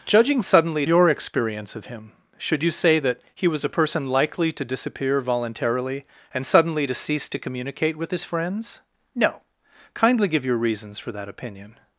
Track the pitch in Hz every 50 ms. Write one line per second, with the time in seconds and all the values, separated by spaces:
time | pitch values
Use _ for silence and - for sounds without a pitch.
0 | _ - - 214 233 269 285 269 190 - - 170 160 165 156 151 143 156 165 175
1 | 180 170 147 - - - - 135 117 110 107 107 104 - - 110 98 - 127 110
2 | 107 107 _ _ _ _ _ _ - - 165 143 151 170 - - - 170 160 160
3 | 135 131 123 - _ _ _ - 190 170 156 143 139 143 - - 160 147 - 160
4 | 139 131 127 131 147 151 - - 170 160 156 - 139 120 131 - - 135 - -
5 | 139 135 139 139 123 127 123 120 120 117 113 - 139 117 120 127 127 131 135 143
6 | - _ _ - _ _ - 131 135 - - 175 156 165 160 151 143 127 127 -
7 | - - 151 147 - - - 139 - 131 127 127 127 135 131 - 160 156 156 156
8 | 165 - 185 170 - - 175 165 165 180 196 214 226 - - - _ _ _ _
9 | _ _ _ 247 226 135 - - _ _ _ _ _ _ _ - - _ _ -
10 | 226 233 254 226 208 175 151 147 127 131 123 113 117 117 110 104 107 104 101 -
11 | - 123 101 104 101 101 98 - - 113 101 95 101 107 107 _ _ _ _